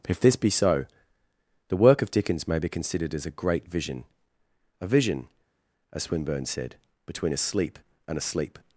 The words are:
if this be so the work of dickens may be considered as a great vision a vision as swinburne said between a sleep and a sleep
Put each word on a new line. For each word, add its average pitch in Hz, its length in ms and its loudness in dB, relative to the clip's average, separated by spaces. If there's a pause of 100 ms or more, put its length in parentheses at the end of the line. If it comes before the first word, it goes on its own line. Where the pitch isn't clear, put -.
if - 120 -2
this 127 160 6
be 110 140 0
so 85 360 2 (840)
the 92 80 -2
work 123 240 8
of 107 100 -4
dickens 92 360 0
may 82 120 0
be 82 100 -2
considered 82 440 -4
as 73 120 -6
a 78 60 -8
great 85 360 -2
vision 76 400 -6 (760)
a 92 60 -6
vision 101 400 2 (640)
as - 120 -6
swinburne 73 420 -4
said 62 300 -8 (300)
between 82 260 -4
a 69 60 -2
sleep - 400 -4 (300)
and 78 100 -6
a 71 40 -4
sleep - 360 -6 (200)